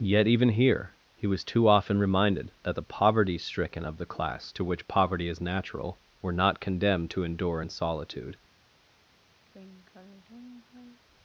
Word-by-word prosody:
Yet 105 +1 +4
even 120 +2 +5
here 125 +4 +2 0.2
he - - -4
was 95 -2 -1
too 115 -1 +3
often 100 -1 +5
reminded 95 0 +2
that - - -3
the - - -6
poverty 105 -4 +2
stricken 85 +1 -5
of 80 0 -8
the 85 - -8
class - - -6
to 95 - -4
which 90 -1 -5
poverty 95 -3 +1
is 85 0 -7
natural 90 +2 -5 0.2
were 90 - -4
not 95 +3 +2
condemned 95 -3 0
to 95 - -3
endure 85 -1 -3
in 80 - -6
solitude. 80 -2 -6
95 Hz, 145 wpm, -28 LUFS, 85-105 Hz, 0.2 s, even